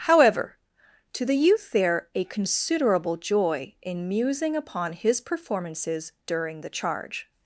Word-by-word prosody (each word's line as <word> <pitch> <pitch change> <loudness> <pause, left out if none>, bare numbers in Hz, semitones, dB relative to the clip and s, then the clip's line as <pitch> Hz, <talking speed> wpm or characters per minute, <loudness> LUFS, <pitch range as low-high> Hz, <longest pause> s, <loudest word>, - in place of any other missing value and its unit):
However, 295 -10 +6 0.6
to 250 - -3
the 275 +2 +2
youth 390 +9 +4
there 175 -6 +2
a - - +1
considerable 195 - +1
joy 170 -6 0
in 180 0 -6
musing 275 +9 0
upon 175 - -4
his 230 +7 +1
performances 165 - -5
during 165 -2 -4
the - - -11
charge. - - -5
195 Hz, 130 wpm, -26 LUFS, 170-275 Hz, 0.6 s, However